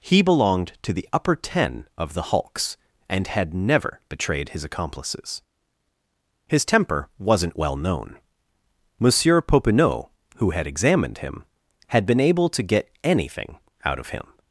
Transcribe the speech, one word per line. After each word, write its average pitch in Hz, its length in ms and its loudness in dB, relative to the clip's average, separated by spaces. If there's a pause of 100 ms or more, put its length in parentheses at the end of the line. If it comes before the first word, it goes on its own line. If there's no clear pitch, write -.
He 185 200 4
belonged 104 600 2
to - 100 -6
the 87 220 -4
"upper 156 220 0
ten" 71 500 -4 (120)
of 82 160 -6
the 85 100 -4
hulks, - 520 -4 (320)
and 95 200 -2
had 85 260 -4
never 104 560 -2
betrayed 73 400 -6
his 78 140 -10
accomplices. - 800 -8 (1040)
His 147 180 0
temper 78 420 0 (100)
wasn't 95 380 2
well 73 200 -2
known; 69 420 -4 (840)
Monsieur 160 420 4
Popinot, 123 680 2 (280)
who 98 140 2
had 78 160 -4
examined 80 500 0
him, - 280 -12 (420)
had 110 180 2
been 120 140 4
able 170 300 4
to - 140 -4
get 104 260 0 (140)
anything 135 540 -2 (260)
out 67 160 -2
of - 100 -14
him. - 240 -10 (180)